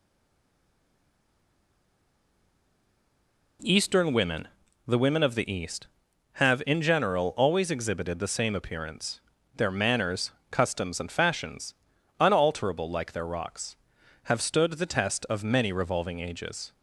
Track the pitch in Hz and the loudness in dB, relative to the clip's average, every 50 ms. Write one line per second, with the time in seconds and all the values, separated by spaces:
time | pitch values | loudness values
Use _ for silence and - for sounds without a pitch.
0 | _ _ _ _ _ _ _ _ _ _ _ _ _ _ _ _ _ _ _ _ | _ _ _ _ _ _ _ _ _ _ _ _ _ _ _ _ _ _ _ _
1 | _ _ _ _ _ _ _ _ _ _ _ _ _ _ _ _ _ _ _ _ | _ _ _ _ _ _ _ _ _ _ _ _ _ _ _ _ _ _ _ _
2 | _ _ _ _ _ _ _ _ _ _ _ _ _ _ _ _ _ _ _ _ | _ _ _ _ _ _ _ _ _ _ _ _ _ _ _ _ _ _ _ _
3 | _ _ _ _ _ _ _ _ _ _ _ _ - - 180 202 - - - 185 | _ _ _ _ _ _ _ _ _ _ _ _ 0 4 4 4 4 4 2 4
4 | 175 160 127 113 98 87 80 80 - - _ _ _ _ _ _ _ 110 117 120 | 4 4 4 2 2 2 -2 -6 -6 -10 _ _ _ _ _ _ _ 0 2 4
5 | 127 139 151 160 151 135 117 117 - - 101 90 82 - - - - - _ _ | 4 4 4 4 2 2 2 -2 -2 -2 -4 -6 -6 -8 -10 -12 -12 -16 _ _
6 | _ _ _ _ _ _ _ - 139 131 127 123 - 139 147 165 151 156 165 156 | _ _ _ _ _ _ _ 2 2 2 4 2 2 0 0 2 2 2 2 2
7 | 123 98 90 90 90 90 - 113 127 143 165 190 190 165 165 123 110 110 95 87 | 2 0 2 2 0 0 2 4 4 4 4 2 0 0 -2 -2 -2 -2 -2 -2
8 | 87 90 87 87 101 95 - - 117 110 104 90 - - 87 82 80 78 80 - | -2 -4 -2 -4 -4 -4 -2 -2 -2 0 -2 -4 -6 -6 -8 -8 -8 -8 -10 -10
9 | - - - - _ _ _ _ _ _ _ - 117 98 92 98 107 113 123 120 | -10 -10 -12 -12 _ _ _ _ _ _ _ 0 0 0 2 2 2 2 2 2
10 | 98 87 92 92 - - _ _ _ _ - - 127 - - - 101 90 87 - | 0 -2 -2 -4 -4 -8 _ _ _ _ 0 0 0 0 0 -6 -6 -6 -4 -6
11 | 85 85 - - 165 175 151 - - 80 - - - - - _ _ _ _ _ | -8 -4 0 2 2 2 0 -2 -8 -10 -10 -12 -14 -14 -16 _ _ _ _ _
12 | _ _ _ _ 156 185 208 165 147 156 151 - 113 98 85 80 82 82 85 82 | _ _ _ _ 4 4 6 6 4 4 2 0 -4 -4 -2 -2 -4 -4 -2 -4
13 | 82 - - 87 85 85 85 85 78 - _ - - - - _ _ _ _ _ | -4 -4 -6 -6 -6 -4 -4 -6 -6 -8 _ -12 -14 -14 -14 _ _ _ _ _
14 | _ - - _ _ - 120 110 - - - 156 160 165 165 147 180 - - 135 | _ -20 -20 _ _ -2 -2 0 0 0 2 2 2 2 0 -4 -6 -2 0 0
15 | 98 98 - - - - 110 104 101 107 120 131 117 101 92 92 90 85 92 87 | 0 0 -2 -4 -2 -4 -4 -2 0 2 2 2 2 2 0 -2 -2 0 -2 -2
16 | 85 90 87 85 85 87 87 - - 78 - - - - _ _ | -2 -4 -6 -6 -8 -8 -8 -8 -10 -10 -10 -10 -12 -14 _ _